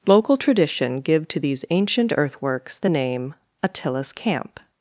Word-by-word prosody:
Local 215 +8 +7
tradition 155 - +1
give 160 +2 +2
to 170 - -3
these 140 -4 -2
ancient 205 +6 +2
earthworks 135 -3 -2
the 195 - 0
name 130 -6 0 0.3
Attila's 135 -8 -3
Camp. - - -4
150 Hz, 135 wpm, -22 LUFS, 135-195 Hz, 0.3 s, Local